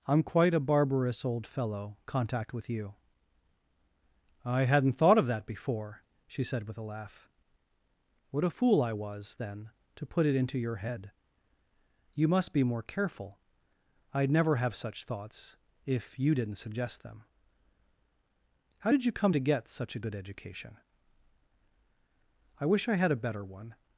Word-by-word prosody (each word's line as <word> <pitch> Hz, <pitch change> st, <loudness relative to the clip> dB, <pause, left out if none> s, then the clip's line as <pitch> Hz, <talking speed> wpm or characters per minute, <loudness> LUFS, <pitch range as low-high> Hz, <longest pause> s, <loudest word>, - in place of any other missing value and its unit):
I'm 145 Hz, +3 st, +5 dB
quite 170 Hz, +2 st, +4 dB
a 165 Hz, -, +5 dB
barbarous 135 Hz, -4 st, +2 dB
old 120 Hz, -3 st, -3 dB
fellow 105 Hz, -5 st, -6 dB
contact 125 Hz, -3 st, -3 dB
with 115 Hz, -2 st, -8 dB
you." 105 Hz, -3 st, -6 dB, 1.5 s
"I 125 Hz, +2 st, +1 dB
hadn't 135 Hz, 0 st, +5 dB
thought 180 Hz, -, +8 dB
of 180 Hz, -, +5 dB
that 110 Hz, -3 st, -2 dB
before," 110 Hz, -1 st, -6 dB, 0.2 s
she 135 Hz, -, -4 dB
said 120 Hz, -4 st, -4 dB
with 110 Hz, -, -10 dB
a -, -, -8 dB
laugh. 105 Hz, -1 st, -12 dB, 1.0 s
"What 145 Hz, +2 st, -1 dB
a 180 Hz, -, +3 dB
fool 220 Hz, +6 st, +4 dB
I 115 Hz, -2 st, 0 dB
was, 105 Hz, -1 st, -8 dB
then, 105 Hz, -1 st, -10 dB, 0.3 s
to 150 Hz, -, -9 dB
put 165 Hz, +3 st, +1 dB
it 140 Hz, -2 st, +3 dB
into 130 Hz, +1 st, 0 dB
your 115 Hz, -1 st, -3 dB
head!" 105 Hz, -1 st, -7 dB, 1.0 s
"You 155 Hz, +2 st, +3 dB
must 185 Hz, +2 st, +3 dB
be 145 Hz, -, +4 dB
more 120 Hz, -2 st, 0 dB
careful. 105 Hz, -, -5 dB, 0.7 s
I'd 140 Hz, 0 st, +1 dB
never 160 Hz, 0 st, +4 dB
have 125 Hz, -4 st, -1 dB
such 110 Hz, -3 st, -7 dB
thoughts 105 Hz, +2 st, -9 dB, 0.3 s
if 130 Hz, -3 st, -4 dB
you 145 Hz, +4 st, +4 dB
didn't 110 Hz, -7 st, -3 dB
suggest 120 Hz, +3 st, -5 dB
them." 110 Hz, 0 st, -17 dB, 1.5 s
"How -, -, +1 dB
did 275 Hz, -3 st, +4 dB
you 240 Hz, -, +3 dB
come 200 Hz, -2 st, +3 dB
to 145 Hz, -, +2 dB
get 135 Hz, -3 st, +1 dB
such 120 Hz, -3 st, -6 dB
a -, -, -6 dB
good 110 Hz, -3 st, -6 dB
education?" 100 Hz, 0 st, -12 dB, 1.8 s
"I 140 Hz, -, -2 dB
wish 205 Hz, +6 st, +3 dB
I 225 Hz, -, +3 dB
had 180 Hz, -3 st, +4 dB
a -, -, +2 dB
better 110 Hz, -4 st, -5 dB
one. 100 Hz, +4 st, -15 dB
125 Hz, 160 wpm, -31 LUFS, 110-145 Hz, 1.8 s, thought